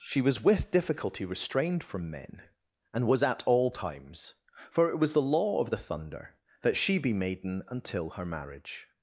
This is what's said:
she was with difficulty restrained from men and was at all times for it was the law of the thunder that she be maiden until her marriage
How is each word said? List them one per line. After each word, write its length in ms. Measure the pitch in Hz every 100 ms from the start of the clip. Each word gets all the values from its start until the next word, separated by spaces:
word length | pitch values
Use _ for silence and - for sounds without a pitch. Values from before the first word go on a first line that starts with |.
she 160 | - 139
was 220 | 127 117
with 300 | 147 208 -
difficulty 540 | 180 170 147 98 -
restrained 580 | 92 92 - 131 165 175
from 260 | - 95 85
men 320 | 73 64 - - _ _ _ _
and 140 | 117
was 160 | 117 131
at 220 | 131 -
all 240 | - 123 127
times 640 | - 90 71 67 82 - - _ - -
for 180 | - 165
it 80 | 160
was 160 | 151
the 80 | 151
law 400 | 135 156 208 196
of 120 | -
the 60 | 107
thunder 580 | - 78 78 - - _ _ _
that 160 | 120 101
she 220 | - 190
be 140 | 135
maiden 520 | 101 92 92 95 95 -
until 440 | 123 - 95 80
her 140 | -
marriage 640 | 90 80 71 71 - - - _